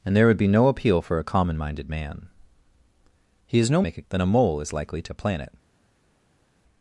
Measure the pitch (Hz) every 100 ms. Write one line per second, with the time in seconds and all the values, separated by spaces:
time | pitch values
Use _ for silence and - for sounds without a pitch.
0 | 95 101 117 98 101 104 131 131 120 87
1 | - 82 78 95 90 78 76 76 71 78
2 | 76 - 90 _ - _ _ _ _ _
3 | _ _ _ _ _ 117 113 160 175 -
4 | - 92 92 117 110 73 76 76 73 80
5 | - 78 104 85 65 _ _ _ _ _
6 | _ _ _ _ _ _ _ _